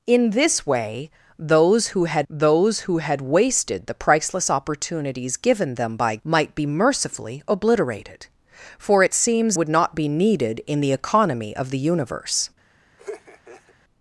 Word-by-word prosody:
In 240 -1 +4
this 315 +9 +2
way, 120 +6 -4 0.3
those 165 +7 +4
who 180 -3 -1
had 150 -3 -2
those 160 +7 +2
who 175 -3 -2
had 145 -3 -3
wasted 175 - +1
the - - -8
priceless 155 +4 +1
opportunities 135 -3 -4
given 200 - 0
them 115 -2 -5
by 115 -2 -1
Might 160 -1 0
be 150 -1 -3
mercifully 150 - -1
obliterated, 210 +3 -1 0.5
for 200 -2 +4
it - - +3
seems 230 -4 +2
would 165 -4 0
not 160 +2 +2
be 155 -2 -3
needed 155 - 0
in 150 -1 -2
the 140 -1 0
economy 130 - 0
of 135 -2 -6
the 135 - -4
universe. 165 +5 -2
160 Hz, 140 wpm, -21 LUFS, 140-200 Hz, 0.5 s, In